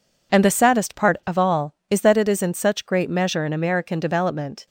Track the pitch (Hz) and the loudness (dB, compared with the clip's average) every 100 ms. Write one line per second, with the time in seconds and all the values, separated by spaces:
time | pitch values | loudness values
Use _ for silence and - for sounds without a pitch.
0 | _ _ _ 196 196 - 240 247 - - | _ _ _ 2 4 4 2 2 -2 -2
1 | 208 165 - 180 185 160 147 _ _ 202 | 0 0 -2 0 0 0 -4 _ _ 2
2 | 214 214 214 202 180 175 202 214 - 185 | 4 4 2 0 -2 -2 -2 -2 -4 -2
3 | 175 175 185 170 151 156 165 180 170 165 | -2 -2 -2 -2 -4 -2 -2 -2 -4 -6
4 | 160 170 180 151 143 - - | -2 -2 -2 -4 -8 -12 -18